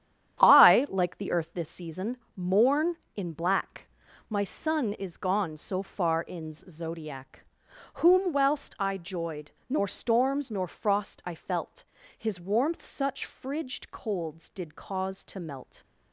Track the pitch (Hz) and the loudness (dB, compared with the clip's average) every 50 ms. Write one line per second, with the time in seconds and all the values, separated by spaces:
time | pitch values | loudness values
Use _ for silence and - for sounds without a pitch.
0 | _ _ _ _ _ _ _ - - 196 277 294 226 180 180 233 294 - 190 190 | _ _ _ _ _ _ _ 4 8 8 10 10 10 8 8 6 2 0 0 0
1 | 180 180 - _ 208 - 180 170 156 - _ 180 160 - - - 175 165 156 180 | 0 0 -2 _ -4 0 0 -2 -2 -2 _ -4 -4 -2 -4 -4 -4 -6 -6 -4
2 | 185 226 254 247 _ _ _ - 175 180 190 202 233 262 277 294 311 349 339 _ | -4 -4 -6 -8 _ _ _ -6 -2 2 4 4 6 4 4 2 0 0 -2 _
3 | _ _ _ 214 180 170 156 - 170 180 196 170 - _ _ - - _ _ _ | _ _ _ -6 -6 -6 -6 -2 0 0 0 0 -2 _ _ -20 -20 _ _ _
4 | _ - - - _ _ 214 202 202 - - - - 311 320 311 262 208 202 - | _ -20 -20 -20 _ _ -4 -2 0 0 0 0 2 0 0 0 0 -2 -2 -4
5 | 196 180 - - - 185 190 214 190 160 156 156 - - 190 185 196 - - - | -6 -8 -8 -4 -2 0 0 0 -2 -4 -6 -8 -6 -4 -4 -4 -4 -6 -4 -2
6 | 185 165 160 160 - - 185 170 160 156 151 - - - 156 156 165 160 170 170 | 0 0 0 0 -2 -6 -8 -8 -8 -8 -8 -10 -10 -10 -8 -6 -6 -6 -6 -6
7 | 156 151 139 135 131 _ - - - _ _ _ _ _ - - - - _ - | -8 -8 -10 -10 -12 _ -20 -20 -20 _ _ _ _ _ -20 -20 -20 -18 _ 4
8 | - 349 359 370 392 370 269 285 269 269 294 - - - - - 202 196 196 190 | 6 6 6 6 4 2 2 2 2 2 2 0 -2 -4 -2 -4 -2 -2 -2 -4
9 | 170 - 190 175 165 165 156 147 151 - _ _ _ _ 254 311 202 185 - - | -6 -6 -4 -4 -4 -4 -4 -6 -10 -12 _ _ _ _ 0 0 0 0 0 -2
10 | - - 226 233 254 269 277 285 277 - 220 196 185 170 - - - 214 196 208 | 2 2 4 4 4 2 0 -2 -2 -2 -2 -2 -4 -4 -6 -2 0 2 2 2
11 | 196 - - - _ 180 170 - - - 180 170 - _ _ - - _ _ _ | 0 -4 -8 -6 _ -8 -8 -8 -4 -2 -2 -2 -2 _ _ -20 -20 _ _ _
12 | - - - _ - 220 190 180 170 185 202 233 269 320 330 - - - - - | -20 -20 -20 _ -4 -4 -2 -2 -4 0 2 2 2 2 -2 -4 -4 -4 -2 0
13 | 269 - - - - - - - - 262 285 311 311 254 - - - _ - - | 0 -2 -2 -4 -10 -10 -12 -10 -6 -4 -4 -4 -4 -4 -8 -8 -10 _ -14 -8
14 | - 226 202 180 170 160 151 165 - - _ - 175 156 - - - - 202 190 | -4 -2 -2 0 -2 -4 -6 -6 -10 -8 _ -6 -8 -8 -8 -18 -10 -6 -4 -2
15 | 190 190 196 - - - - 196 170 156 143 131 - _ - - - _ _ _ | -2 -2 -4 -4 -6 -6 -8 -8 -6 -6 -8 -10 -12 _ -18 -20 -20 _ _ _
16 | _ _ | _ _